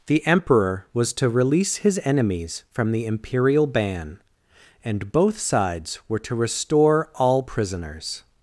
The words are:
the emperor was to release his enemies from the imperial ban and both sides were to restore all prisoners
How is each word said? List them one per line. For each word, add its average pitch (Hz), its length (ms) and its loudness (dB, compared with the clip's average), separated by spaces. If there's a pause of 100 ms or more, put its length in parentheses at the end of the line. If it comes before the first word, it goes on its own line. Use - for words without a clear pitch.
the 151 180 0
emperor 110 680 2
was 120 180 0
to 131 160 0
release 131 480 2
his 196 260 0
enemies 101 600 -2 (100)
from 113 180 -2
the 113 140 -2
imperial 127 640 2
ban 95 500 -4 (680)
and 101 280 -6
both 202 260 2
sides 90 640 -4 (100)
were 110 100 -2
to - 140 -8
restore 151 840 2
all 131 280 2
prisoners 90 840 -6 (200)